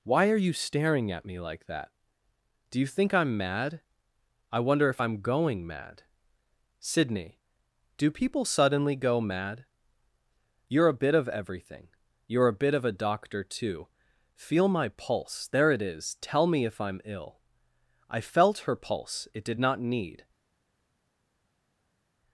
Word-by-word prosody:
'Why 195 - +5
are 220 - +4
you 185 -5 +2
staring 145 -8 0
at 85 +1 -8
me 90 -3 -11
like 85 - -10
that? - - -9 0.8
Do 125 - -2
you 135 - +2
think 195 +8 0
I'm 155 - +3
mad? 115 - -3 0.7
I 115 - 0
wonder 145 +4 +4
if 130 -1 -3
I'm 115 -4 -1
going 125 - 0
mad. 75 -5 -13 0.7
Sydney, 110 - -1 0.6
do 150 +1 +3
people 255 - -2
suddenly 145 -4 +3
go 125 -3 +1
mad? 100 +4 -5 1.0
You're 160 +7 +5
a 155 - +3
bit 135 +5 +1
of 155 -6 +4
everything, 95 -3 -9 0.4
you're 125 +2 +4
a 105 -5 -2
bit 140 +1 +3
of 140 -3 +1
a 120 - +1
doctor 105 0 -4
too, 95 - -6 0.5
feel 175 +6 +2
my 165 -6 +1
pulse, - - -5
there 150 +4 +5
it 135 -6 +2
is! 85 -7 -6
tell 150 +3 +2
me 150 -8 +2
if 110 -1 -8
I'm 100 -3 -5
ill! 105 -3 -12 0.7
I 110 - -3
felt 180 - +4
her - - -2
pulse, - - -6
it 110 - -10
did 115 0 -4
not 130 +1 +2
need 120 -8 -5
125 Hz, 150 wpm, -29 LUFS, 105-150 Hz, 1.0 s, Why